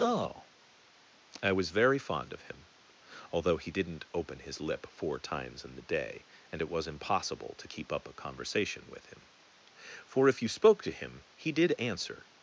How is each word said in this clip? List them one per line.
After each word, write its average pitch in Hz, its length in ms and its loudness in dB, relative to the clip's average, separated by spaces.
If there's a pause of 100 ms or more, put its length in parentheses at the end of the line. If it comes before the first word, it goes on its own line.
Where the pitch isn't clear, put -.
Oh! 208 440 0 (960)
I 98 80 4
was 92 180 2
very 123 300 6
fond 67 340 -4
of - 100 -14
him, - 240 -18 (640)
although 85 260 4
he - 120 -8
didn't 85 360 -2 (100)
open 76 240 -4
his - 200 -10
lip 78 300 -4
four 71 300 -4
times 64 440 -8
in 64 120 -12
the 65 80 -12
day, 62 420 -4 (260)
and 82 80 -6
it 80 100 -2
was 82 180 -2
impossible - 720 -4
to - 80 -16
keep - 260 -10
up 73 160 -2
a 67 60 -14
conversation 67 760 -4
with - 180 -16
him. - 200 -20 (760)
For 135 240 6
if 127 120 4
you 120 60 0
spoke 214 360 8
to - 100 -4
him, 64 320 -12 (100)
he - 160 -2
did 160 300 4
answer. - 480 -6 (140)